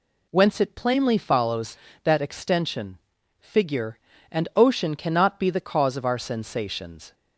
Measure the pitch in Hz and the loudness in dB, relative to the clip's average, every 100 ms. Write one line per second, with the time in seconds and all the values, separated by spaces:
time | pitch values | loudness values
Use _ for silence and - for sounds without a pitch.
0 | _ _ _ 175 202 - 202 - 240 262 | _ _ _ 4 4 2 -4 -2 -2 0
1 | 262 220 - 135 117 117 113 - - - | 2 0 2 0 2 -2 -6 -12 -20 -6
2 | - 156 143 - - 175 165 127 101 90 | 0 0 0 -8 -2 0 0 -6 -10 -14
3 | _ _ _ _ _ 220 175 139 110 - | _ _ _ _ _ 0 0 -4 -4 -10
4 | _ _ _ 160 160 - 254 240 160 151 | _ _ _ -4 -2 4 4 4 -4 -4
5 | 170 165 190 _ 185 165 - 160 135 131 | -2 2 2 _ -2 -2 -2 0 0 0
6 | 123 123 - 113 107 123 101 - 85 82 | -4 -4 -4 -8 -6 -6 -6 -10 -12 -16
7 | - _ _ | -20 _ _